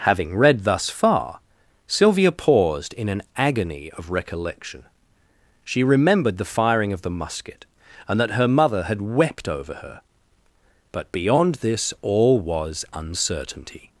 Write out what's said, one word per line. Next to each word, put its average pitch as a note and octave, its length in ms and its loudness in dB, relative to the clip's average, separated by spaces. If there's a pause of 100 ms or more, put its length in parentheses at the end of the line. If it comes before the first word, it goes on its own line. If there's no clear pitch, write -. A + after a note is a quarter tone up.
Having F2+ 300 0
read B2 280 4
thus G2 260 0
far, G#2+ 520 0 (440)
Sylvia F#3+ 460 4
paused F2+ 640 2
in A2 140 -6
an G2+ 140 -2 (160)
agony F2+ 580 -2
of E2+ 140 -14
recollection. E2+ 760 -6 (800)
She - 200 -2
remembered C#3 560 4
the G2+ 60 -4
firing A2+ 460 2
of F#2+ 120 -6
the F2+ 80 -4
musket, - 540 -10 (420)
and G2+ 120 0
that A#2 120 0
her B2 160 2
mother B2+ 360 2
had G2+ 160 -4
wept A#2 480 0
over D2+ 280 -6
her. C2+ 260 -16 (920)
But D#2+ 200 -8
beyond C3+ 440 2
this - 460 -4
all A2+ 380 4
was D#2+ 440 -4 (100)
uncertainty. D#2 960 -8 (100)